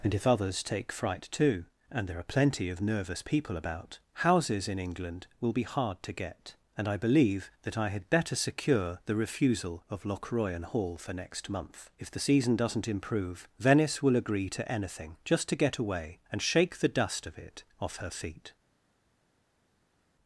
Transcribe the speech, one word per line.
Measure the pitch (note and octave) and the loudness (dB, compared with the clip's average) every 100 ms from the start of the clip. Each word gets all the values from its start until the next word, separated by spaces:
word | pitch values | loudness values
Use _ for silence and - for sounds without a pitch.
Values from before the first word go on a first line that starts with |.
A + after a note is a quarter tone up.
And | G#2 | 2
if | G2 | 4
others | C3 A#2 F#2+ F#2 | 4 4 2 -2
take | - G#2 - | -4 -4 -4
fright | - G#2+ F2+ - | -4 -4 -4 -8
too, | - D3+ F#2 E2 _ _ | 2 2 2 -6 _ _
and | B2+ F#2+ | -6 -4
there | E2+ | -6
are | - | -2
plenty | C3 C#3+ - F2+ | 4 4 2 -4
of | F2+ | -2
nervous | G#2 G#2+ F#2 F2 | 0 0 -2 -8
people | - D3+ C#3+ E2+ | -2 -2 -2 -6
about, | E2 E2 - - _ | -4 -6 -10 -18 _
houses | - E3+ F3+ D3+ G#2 F#2+ | -2 4 4 2 -2 -2
in | F#2+ | -4
England | F2+ F2 F2 F2 - _ | -4 -6 -8 -8 -14 _
will | A#2+ | 0
be | A2+ | 0
hard | A2 - A#2 F#2 | -2 -2 -2 -4
to | - | -10
get, | - F2 - - - _ - | -8 -8 -10 -18 -20 _ -4
and | G#2 | -2
I | G2+ | 0
believe | A#2 D3 A#2 G2 - _ | 4 6 6 2 -8 _
that | - A2 | -6 -2
I | G#2 | -2
had | G#2 - | -4 2
better | E3 D#3+ | 2 2
secure | C3 - - - B2 F2 F2+ | -2 -4 -2 2 2 2 -4
the | - | -2
refusal | G#2+ A2 - C#3 G#2+ F2+ E2+ _ | 0 0 2 2 4 -2 -8 _
of | G#2 | -6
Lochroyan | G2+ G2 - A#2 G2+ E2+ | -4 -4 -2 0 0 -2
Hall | E2+ B2 F2+ F2 | -2 -2 -2 -4
for | - | -8
next | F2+ F#2 - - | -8 -8 -10 -4
month. | G2 D#2 - - _ | -6 -6 -14 -20 _
If | - | -10
the | - | -4
season | - C#3 A#2+ | 4 4 6
doesn't | A2+ A#2 A#2 G#2+ | 4 2 0 -2
improve | G2+ - A2 F2+ F2 - _ | -4 -2 -2 -2 -8 -16 _
Venice | A#2 C#3+ D3+ - | 6 6 6 2
will | C#3 | 4
agree | B2 - G#2 F#2+ | 4 2 0 0
to | - - | -4 -4
anything | A2+ F#2+ - D#2+ D#2+ | -2 -4 -8 -14 -12
just | - E3 - | 0 0 2
to | |
get | D#3 C#3+ - | 2 2 2
away | G#2+ F2+ D#2+ F2 _ | -2 -2 -6 -14 _
and | G#2 | -2
shake | - E3 F3 - | 2 4 2 2
the | D#3 | 0
dust | - G#2 - - | 2 0 -2 -8
of | - | -14
it | F2 - - _ | -16 -16 -20 _
off | F2+ - | -6 -6
her | F2+ | -8
feet. | - E2+ E2 - _ _ _ _ _ _ _ _ _ _ _ _ _ _ _ _ _ | -6 -8 -10 -20 _ _ _ _ _ _ _ _ _ _ _ _ _ _ _ _ _